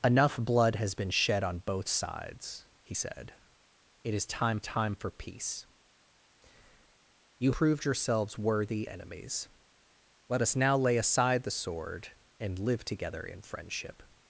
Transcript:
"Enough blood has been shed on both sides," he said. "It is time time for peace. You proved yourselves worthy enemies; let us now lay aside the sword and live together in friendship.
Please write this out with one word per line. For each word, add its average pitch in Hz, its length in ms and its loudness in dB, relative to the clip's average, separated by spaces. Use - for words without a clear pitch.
"Enough 131 340 6
blood 117 380 4
has 101 200 -2
been 98 160 -2
shed 101 320 2
on 90 160 -2
both 95 280 -2
sides," - 760 -6
he - 140 -10
said. - 400 -8
"It 113 100 -2
is 101 120 0
time 113 360 0
time 107 380 -2
for - 160 -6
peace. - 540 -10
You 127 140 4
proved 156 340 2
yourselves 113 520 0
worthy 107 520 0
enemies; 87 600 -10
let 123 140 0
us 113 140 2
now 135 200 4
lay 127 220 4
aside 127 460 4
the 101 80 -4
sword 85 580 -6
and 95 180 -4
live 117 260 0
together 82 380 -6
in 85 200 -12
friendship. - 600 -10